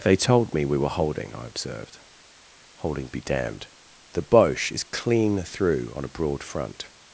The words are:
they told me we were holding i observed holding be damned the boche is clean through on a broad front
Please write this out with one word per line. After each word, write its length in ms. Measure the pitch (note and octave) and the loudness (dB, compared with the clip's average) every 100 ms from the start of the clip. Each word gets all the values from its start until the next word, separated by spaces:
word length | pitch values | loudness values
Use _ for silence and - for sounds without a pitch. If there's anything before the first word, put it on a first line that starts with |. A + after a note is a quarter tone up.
they 120 | G2+ | 4
told 400 | F#2+ - B2 A2 | 4 6 4 2
me 100 | D#2 | -2
we 140 | C#2+ C#2+ | 0 0
were 100 | C#2 | 0
holding 420 | D#2+ D#2 C#2+ G1+ | 0 0 -2 -8
i 100 | A1 | -12
observed 540 | A#1 - - A1 - - - - - - - - - - | -10 -10 -10 -10 -12 -20 -20 -20 -20 -20 -20 -20 -20 -8
holding 280 | E2+ C#2 | -4 -4
be 160 | C2 B1+ | -6 -8
damned 460 | - C2+ A#1 G1+ - - - - - | -2 -2 -2 -8 -16 -20 -20 -20 -8
the 100 | - | -6
boche 480 | - A#2 F2 C2 - | 6 8 8 2 -4
is 160 | - - | -6 -8
clean 560 | - A#2+ A#2 G#2+ G2+ | -4 0 2 2 0
through 500 | E2+ - F#2 C#2+ A#1 | -4 0 2 2 -2
on 120 | C#2 C2+ | -8 -10
a 80 | |
broad 280 | - D#2 C#2 | -4 -2 -2
front 460 | - D#2+ A1+ - - - - | -6 -8 -8 -10 -16 -18 -20